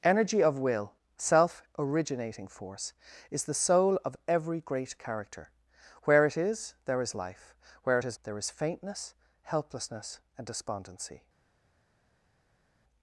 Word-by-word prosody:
Energy 205 +4 +5
of 155 -3 +5
will, 115 -6 -1 0.2
self 165 +1 +5 0.2
originating 140 -9 -2
force, 95 0 -9 0.4
is 145 -2 -2
the 150 - -3
soul 185 +5 +5
of - - -5
every 165 0 +1
great 130 -4 -5
character. 110 -3 -9 0.5
Where 150 0 +9
it 150 - 0
is, 210 +7 -2
there 125 -1 0
is 120 -5 -3
life; 90 0 -10 0.3
where 125 -1 +4
it 125 - 0
is 120 -4 -5
there 105 -1 -8
is 105 - -2
faintness, 175 +6 -6 0.3
helplessness, 150 -2 -5 0.2
and - - -12
despondency. 95 -2 -8
145 Hz, 130 wpm, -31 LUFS, 115-165 Hz, 0.5 s, Where